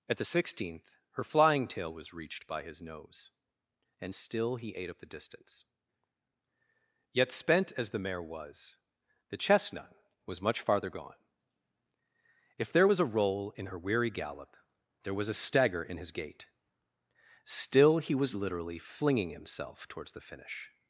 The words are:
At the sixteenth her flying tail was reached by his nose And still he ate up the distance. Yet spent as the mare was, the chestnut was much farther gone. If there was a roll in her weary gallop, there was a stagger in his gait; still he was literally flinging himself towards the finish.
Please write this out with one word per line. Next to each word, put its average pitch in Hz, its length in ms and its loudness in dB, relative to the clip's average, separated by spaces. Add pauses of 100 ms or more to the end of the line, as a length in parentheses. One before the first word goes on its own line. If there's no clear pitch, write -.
At 117 80 0
the 120 80 -4
sixteenth 90 640 -2 (200)
her 123 120 -6
flying 151 440 4
tail 87 260 -6
was 82 200 -14
reached 80 340 -10
by 78 160 -4
his 78 180 -12
nose 80 500 -12 (680)
And 95 160 -6
still 117 440 -2
he 113 180 -10
ate 90 160 -6
up - 80 -14
the - 80 -20
distance. - 580 -14 (1500)
Yet 127 200 2
spent 185 400 2
as 113 180 -4
the 107 80 -2
mare 95 240 -4
was, 78 540 -12 (540)
the 104 60 -6
chestnut - 580 2 (320)
was 90 160 -6
much 107 180 2
farther 98 300 2
gone. 78 240 -12 (1400)
If 117 120 -4
there 180 160 8
was 196 160 6
a 170 60 6
roll 101 500 2
in 95 120 -8
her 87 100 -8
weary 110 320 0
gallop, 73 460 -8 (480)
there 98 100 -2
was 104 140 -2
a - 160 0
stagger 98 400 2
in 87 140 -8
his 85 140 -10
gait; - 380 -10 (960)
still 151 520 6
he 151 160 0
was 131 200 0
literally 87 440 -4
flinging 120 520 0
himself 76 580 -8
towards - 240 -12
the - 80 -16
finish. - 500 -14 (200)